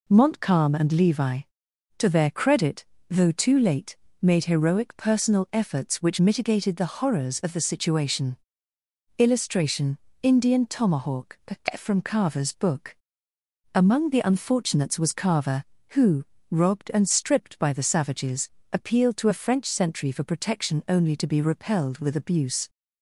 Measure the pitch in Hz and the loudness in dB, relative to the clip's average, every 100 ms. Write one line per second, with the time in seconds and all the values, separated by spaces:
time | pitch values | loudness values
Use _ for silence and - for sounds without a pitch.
0 | _ 202 285 - - 175 151 147 151 160 | _ 6 6 0 0 2 2 2 2 2
1 | 180 147 135 131 - _ _ _ _ _ | 2 2 -2 -4 -10 _ _ _ _ _
2 | 208 160 151 - 269 285 147 - - - | 0 2 0 0 2 2 0 -4 -18 -20
3 | _ 180 175 160 - 269 220 139 - - | _ 2 2 2 2 4 2 0 -4 -20
4 | - _ 180 175 165 165 160 185 240 - | -20 _ 2 2 2 2 2 0 -4 -6
5 | 214 220 - 202 185 220 214 139 - - | -2 0 0 0 0 -4 -4 -6 -6 -2
6 | 170 - 180 220 226 214 196 170 170 - | -2 2 2 2 0 0 -2 -2 -6 -2
7 | 269 190 127 131 175 170 - 160 - 160 | -2 0 -2 -4 -6 -4 -4 -4 0 0
8 | 143 - 131 127 _ _ _ _ _ _ | -2 -2 -4 -6 _ _ _ _ _ _
9 | _ - 240 247 - 190 151 - 139 143 | _ 0 2 2 -2 -2 -2 -2 -4 -4
10 | - _ 262 254 247 254 233 - 220 147 | -12 _ 2 4 4 2 0 0 0 0
11 | 143 131 - - - 196 - - - 196 | -2 -6 -10 -20 -14 -8 -8 -8 -4 -2
12 | - 220 180 143 139 - 196 139 - - | -2 -2 -2 -2 -6 -2 -2 -2 -10 -20
13 | _ _ _ _ _ _ _ 190 185 262 | _ _ _ _ _ _ _ 2 4 2
14 | 320 262 196 190 - 254 - 147 139 - | 0 0 0 -2 0 -4 0 -2 -2 -2
15 | 160 - 190 160 139 135 - - _ 277 | -4 -2 0 0 0 -4 -6 -20 _ 2
16 | 233 143 - - _ 160 175 202 - 214 | 2 2 -4 -20 _ 0 0 0 -2 0
17 | 196 - - 277 _ - 151 139 135 175 | 0 0 0 -2 _ -4 -2 -2 -2 -2
18 | 143 135 131 127 - - _ 196 - 240 | -2 -4 -6 -6 -8 -14 _ -8 -2 0
19 | 247 220 220 202 - 262 - - 170 - | 2 2 -2 0 -2 -2 -2 -2 -2 -2
20 | 139 131 147 156 - 226 - 147 - 180 | -6 -4 -6 -4 -4 -6 -4 -4 0 0
21 | 160 151 151 151 156 160 - 208 135 127 | 2 0 -2 0 0 -2 -2 -2 -2 -4
22 | 143 151 - 175 131 - - _ _ _ | -4 -4 -2 -2 0 -4 -8 _ _ _